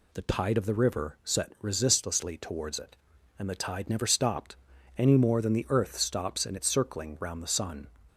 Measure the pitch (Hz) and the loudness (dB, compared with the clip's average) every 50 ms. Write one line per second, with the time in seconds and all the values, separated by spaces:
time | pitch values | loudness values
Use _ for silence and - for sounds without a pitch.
0 | _ _ _ - - - - - 110 101 110 113 92 104 107 104 123 123 - 80 | _ _ _ -8 -4 -2 -2 0 0 2 0 0 0 0 2 4 4 4 2 0
1 | 76 76 - _ _ - - - - - - _ - 104 98 104 117 131 - - | -6 -6 -8 _ _ -2 -2 -2 -2 -4 -8 _ -6 -4 -2 0 4 4 4 2
2 | - 95 - - - 87 82 80 - - 90 80 78 78 78 - - - - _ | 2 -2 -4 -2 -4 -4 -8 -8 -8 -8 -6 -6 -6 -6 -6 -8 -10 -12 -20 _
3 | _ _ - - _ _ _ - 101 95 92 - - - 90 95 95 - 113 110 | _ _ -20 -20 _ _ _ -8 -6 -6 -4 -4 -4 -6 -4 -6 -2 -2 -2 -2
4 | 113 101 - - 131 120 98 73 - - - - _ _ - - _ - - - | 2 0 2 2 2 0 0 -2 -8 -12 -20 -20 _ _ -20 -20 _ -14 -2 4
5 | 123 135 139 131 123 117 117 113 110 110 110 113 - - 135 127 101 - - - | 6 8 8 8 6 6 4 2 2 2 0 0 0 2 0 0 0 0 -4 -4
6 | - - - 98 90 98 - - - - 95 95 - - - 139 127 - - 82 | -4 -4 -2 -4 -4 -4 -4 -4 -6 -6 -6 -4 -4 0 2 2 0 0 -4 -10
7 | 78 78 76 76 87 85 85 85 82 - - - 107 85 78 71 71 69 - - | -10 -10 -10 -8 -8 -8 -8 -8 -4 -4 -2 -2 -2 -4 -8 -12 -14 -16 -20 -20
8 | - - _ | -20 -20 _